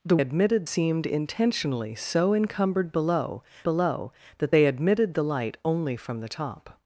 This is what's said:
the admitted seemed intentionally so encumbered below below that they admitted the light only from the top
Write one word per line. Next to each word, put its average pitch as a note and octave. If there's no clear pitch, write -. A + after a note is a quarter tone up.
the F3
admitted E3+
seemed E3
intentionally D3+
so F3
encumbered F#3+
below D#3+
below E3
that D3
they D3+
admitted E3+
the D#3
light C3+
only D#3+
from A#2
the A2
top -